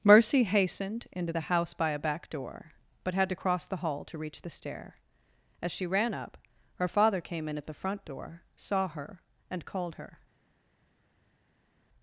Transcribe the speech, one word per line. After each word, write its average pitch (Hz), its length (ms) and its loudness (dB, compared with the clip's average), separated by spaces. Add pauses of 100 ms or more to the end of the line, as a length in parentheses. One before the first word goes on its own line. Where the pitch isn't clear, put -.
Mercy 226 420 10
hastened 196 680 0
into 175 200 -4
the 160 200 -4
house 175 240 0
by 160 180 0
a 147 80 -4
back 151 300 -4
door, 131 420 -8 (320)
but 180 100 -2
had 190 140 2
to 180 80 -4
cross 180 320 -2
the 185 120 -4
hall 151 260 -4
to - 140 -12
reach 156 240 -8
the 170 80 -10
stair. - 480 -10 (640)
As 180 120 -4
she 180 160 -4
ran 202 260 0
up, 131 240 -8 (380)
her 180 120 0
father 208 320 4
came 165 280 -6
in 151 100 -4
at 147 80 -10
the 151 80 -8
front - 320 -6
door, 156 360 -10 (140)
saw 190 340 0
her, 156 320 -10 (280)
and 180 160 -6
called 175 300 -4
her. - 260 -14 (1800)